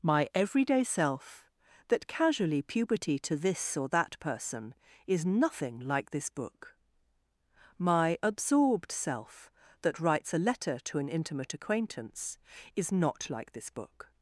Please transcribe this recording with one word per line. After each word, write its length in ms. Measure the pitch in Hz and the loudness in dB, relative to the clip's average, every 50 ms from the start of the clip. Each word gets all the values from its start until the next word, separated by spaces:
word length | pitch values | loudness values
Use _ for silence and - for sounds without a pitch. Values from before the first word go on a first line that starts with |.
| - | 4
My 240 | 165 151 147 147 - - | 4 4 4 2 2 2
everyday 500 | 185 196 202 - 269 269 - 269 262 254 | 0 0 2 2 2 2 4 4 2 2
self 640 | - - - 160 143 135 - - - - - - _ _ _ _ _ - _ _ - | 2 2 2 2 2 2 -2 -8 -18 -20 -20 -20 _ _ _ _ _ -20 _ _ 0
that 180 | - - - | 0 0 0
casually 560 | - - - 330 330 294 - 196 160 151 143 143 | -8 0 2 2 4 4 2 0 2 2 0 -2
puberty 560 | - - 226 233 - 226 202 - - 143 135 | -2 -2 -2 2 2 0 0 0 -2 -2 -2
to 160 | - - 160 | 0 -2 -4
this 420 | 143 160 190 185 - - - - | 0 0 -2 0 0 -4 -4 -2
or 100 | 151 135 139 | -2 -2 2
that 300 | 170 170 165 - - _ | 2 2 2 0 -6 _
person 540 | - 156 120 110 - - - 117 110 110 127 _ _ _ - - _ | -6 -6 -6 -4 -6 -8 -8 -8 -10 -12 -14 _ _ _ -20 -18 _
is 220 | - 190 170 160 | -2 -2 0 2
nothing 520 | 180 190 226 294 320 - - 151 123 117 120 | 2 4 4 2 2 0 -4 -6 -6 -6 -8
like 300 | 127 135 143 143 - - | -4 0 0 0 0 -2
this 220 | - 147 - - | -6 -6 -6 -6
book. 440 | _ 147 120 - _ _ - - _ _ _ _ _ _ _ _ _ _ _ _ _ _ _ _ _ _ - - _ | _ -8 -10 -10 _ _ -20 -20 _ _ _ _ _ _ _ _ _ _ _ _ _ _ _ _ _ _ -20 -20 _
My 400 | - 175 175 175 165 165 165 170 - | -2 2 4 4 4 4 2 2 0
absorbed 720 | - 214 214 - - - 285 294 285 269 240 180 - - | 0 -2 -2 -2 0 4 4 6 6 6 4 0 -2 -6
self 580 | - - - 160 131 113 107 - - - - - _ _ _ - - _ | -8 -6 -4 -4 -4 -4 -6 -12 -20 -20 -20 -20 _ _ _ -20 -20 _
that 160 | - 165 - - | -2 -2 0 2
writes 340 | 160 170 156 - - - | 2 2 2 2 0 0
a 60 | - 165 | 0 2
letter 400 | 175 233 247 - - - 131 120 | 2 2 0 0 -4 -4 -4 -4
to 200 | _ - - 147 | _ -4 -4 -2
an 100 | 139 143 | -2 0
intimate 440 | 160 160 156 - 160 135 131 - | -2 -2 -2 -2 -4 -6 -6 -6
acquaintance 840 | - - - - 208 226 226 - - - 113 104 _ - - - - _ _ - - - - - _ | -8 -10 -4 -2 -2 -2 -2 -4 -6 -10 -10 -10 _ -10 -12 -12 -12 _ _ -20 -20 -20 -20 -8 _
is 160 | - 175 - | -4 -2 0
not 360 | 196 185 170 143 - - - - | 2 2 2 2 0 -2 -8 -8
like 260 | 139 113 - - - | -8 -8 -8 -10 -14
this 160 | 117 - - | -14 -14 -10
book. 400 | _ 120 104 - _ _ - _ _ _ | _ -10 -10 -10 _ _ -20 _ _ _